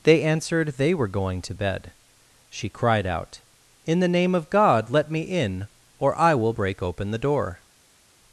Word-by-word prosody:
They 155 0 +7
answered 160 +1 0
they 145 +5 +1
were 125 - -1
going 95 -2 -4
to - - -8
bed. 95 0 -5 0.6
She - - -8
cried 110 -4 +1
out,' 90 - -6 0.4
In 165 +3 +1
the 180 - +3
name 180 +1 +2
of 170 -5 -1
God 120 - +4
let 150 +2 +2
me 160 0 -2
in, 105 - -3 0.3
or 140 +1 +1
I 165 -1 +5
will 115 -2 +1
break 100 -4 -4
open 95 +3 -5
the 115 +3 -5
door.' 120 - -1
140 Hz, 180 wpm, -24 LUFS, 100-160 Hz, 0.6 s, They